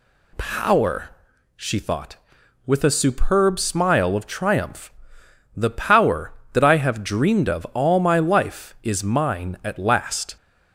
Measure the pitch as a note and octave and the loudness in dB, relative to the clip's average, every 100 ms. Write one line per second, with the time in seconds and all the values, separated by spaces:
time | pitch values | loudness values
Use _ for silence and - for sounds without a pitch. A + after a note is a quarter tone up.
0 | _ _ _ - - - - F#3 G2+ - | _ _ _ -12 -8 -4 0 2 0 -4
1 | - - _ _ _ _ - G#2 - D#2 | -10 -20 _ _ _ _ -6 -6 -4 -6
2 | - - _ _ _ _ - C#3 D3+ - | -6 -20 _ _ _ _ -2 2 2 2
3 | C#3 - - G3 G3 F#3+ - E3+ F#3 D3 | 0 4 4 4 2 0 -4 -2 2 2
4 | F2+ G2+ - - F#3+ F3 E2+ - - - | 2 -2 -4 -4 0 0 -2 -12 -20 -20
5 | - - - _ _ - A2 - - A3 | -20 -20 -20 _ _ -4 -4 -4 2 4
6 | E3 D#2 D#2+ - - B2 C#3+ D#3+ C#3 A2+ | 4 0 -6 -18 -4 2 4 4 0 -4
7 | G2+ G2+ D#3+ A3 A2+ E2+ - A#2+ D3 F3+ | -4 0 2 2 0 -2 -6 -2 2 2
8 | F3+ E3+ D#3+ G3 A2+ - - - A#2 G2 | 2 2 4 2 0 -8 -20 -8 -4 -2
9 | G2+ B2 D3+ F2+ F2+ F2+ G#2 F#2 G2 A#2+ | 0 0 0 -4 -8 -8 -10 -4 0 0
10 | - - - - _ _ _ | 0 -10 -10 -16 _ _ _